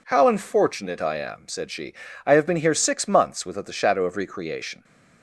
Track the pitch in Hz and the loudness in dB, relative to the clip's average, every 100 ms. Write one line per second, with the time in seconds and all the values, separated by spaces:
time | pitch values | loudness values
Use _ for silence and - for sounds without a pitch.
0 | - 277 262 208 - 220 170 - 92 87 | 2 4 4 4 0 2 2 0 -8 -4
1 | 80 78 65 53 - - 78 - 69 - | -4 -4 -6 -12 -12 -10 -8 -8 -12 -14
2 | - - - 151 151 170 160 147 - 269 | -18 -6 4 4 4 0 2 2 0 -2
3 | - 190 80 - 90 92 90 - 113 98 | 2 2 2 -4 -10 -10 -10 0 2 2
4 | 90 95 95 - 80 67 - - _ _ | 0 -2 -6 -8 -8 -8 -10 -14 _ _
5 | _ _ | _ _